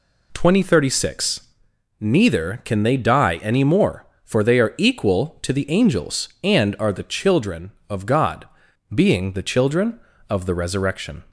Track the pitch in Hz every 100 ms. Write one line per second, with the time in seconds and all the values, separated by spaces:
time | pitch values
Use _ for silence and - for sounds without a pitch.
0 | _ _ _ - 170 196 180 165 139 -
1 | 80 - - - _ _ _ _ _ _
2 | 107 143 240 98 80 113 - 107 110 135
3 | 110 135 110 85 107 127 139 180 139 -
4 | - _ _ 110 107 123 110 - 220 247
5 | 104 92 147 - - 135 - 180 240 104
6 | - - - _ 185 190 101 98 107 95
7 | 90 - 196 175 107 82 92 _ _ 101
8 | 101 147 110 73 - _ _ _ _ 104
9 | 196 107 95 95 - 123 135 160 220 226
10 | _ _ _ 101 90 87 87 98 95 -
11 | - 71 -